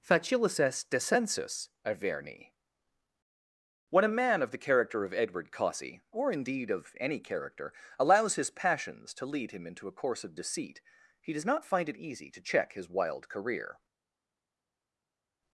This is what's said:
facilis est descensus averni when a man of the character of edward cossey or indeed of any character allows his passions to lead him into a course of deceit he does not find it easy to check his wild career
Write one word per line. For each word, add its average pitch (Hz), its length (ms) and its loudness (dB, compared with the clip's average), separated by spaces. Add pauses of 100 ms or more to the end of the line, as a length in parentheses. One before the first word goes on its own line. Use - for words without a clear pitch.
facilis 190 580 4
est 135 300 2
descensus - 800 0 (160)
averni 82 680 -4 (1400)
when 185 120 8
a 214 120 2
man 240 260 2
of 120 80 0
the 127 80 -8
character 117 460 4
of 92 100 -2
edward 90 380 0
cossey 80 500 -2 (100)
or 254 200 0
indeed 131 400 -2
of 92 280 -4
any 135 200 -2
character 71 520 -6 (280)
allows 202 360 6
his - 140 -2
passions 85 640 -2
to - 140 -8
lead 143 240 -4
him 87 160 -10
into 90 200 -10
a 92 100 -10
course 123 260 -2
of 85 120 -12
deceit 87 460 -8 (420)
he 160 120 -6
does 151 100 -4
not 285 220 0
find 175 240 0
it - 80 -10
easy 113 320 -12
to 90 120 -20
check - 340 0
his 90 140 -8
wild 85 400 -2
career 101 520 -4 (1800)